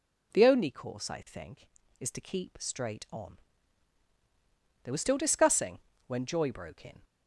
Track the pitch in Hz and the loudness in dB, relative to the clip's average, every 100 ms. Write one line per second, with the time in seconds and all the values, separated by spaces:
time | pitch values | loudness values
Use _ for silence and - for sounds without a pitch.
0 | _ _ _ 185 247 269 160 - - 92 | _ _ _ 6 8 8 2 -6 -12 -10
1 | - - - - 76 - - _ _ _ | -10 -10 -12 -14 -14 -16 -20 _ _ _
2 | 127 - - 185 185 - - - 120 107 | -8 -8 -8 -8 -8 -10 -10 -6 -6 -8
3 | - 113 107 - _ _ _ _ _ _ | -10 -12 -12 -16 _ _ _ _ _ _
4 | _ _ _ _ _ _ _ _ - 143 | _ _ _ _ _ _ _ _ -6 -2
5 | - 269 311 - 311 - 95 87 _ _ | 0 2 2 6 6 4 -2 -10 _ _
6 | _ 123 127 170 147 107 85 - - - | _ -6 -2 0 -2 -4 -12 -14 -20 -20
7 | - _ | -20 _